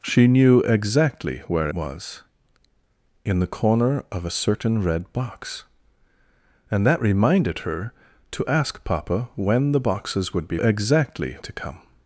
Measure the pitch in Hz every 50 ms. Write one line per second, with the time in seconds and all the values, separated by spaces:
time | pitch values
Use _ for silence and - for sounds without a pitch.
0 | - - - 127 123 123 127 131 131 127 123 123 - - 113 107 107 104 110 143
1 | 160 143 - - - 76 64 64 - - 85 80 78 76 - 87 80 69 69 82
2 | - - - - _ _ _ _ _ _ _ _ _ _ _ _ _ _ _ _
3 | _ _ _ _ _ 107 95 90 92 90 - - - 110 113 117 120 127 143 143
4 | - _ - 90 85 85 - - - - 107 - - 113 113 110 95 87 80 82
5 | 92 _ _ 127 127 110 - - - - - - - _ _ _ _ _ _ _
6 | _ _ _ _ _ _ _ _ _ _ _ _ _ _ 110 101 101 123 165 -
7 | 120 104 98 98 107 127 175 196 147 87 80 - - 87 80 82 98 117 _ _
8 | _ _ _ _ _ _ - - - - 139 156 143 - - - _ - 92 76
9 | - - 87 80 127 - _ - 98 98 110 123 139 143 143 139 123 120 95 95
10 | - - - 98 92 - - 87 78 - 85 82 - 113 107 104 104 110 143 160
11 | 143 - - - 76 64 64 - - - - - - 73 76 - - _ _ _
12 | _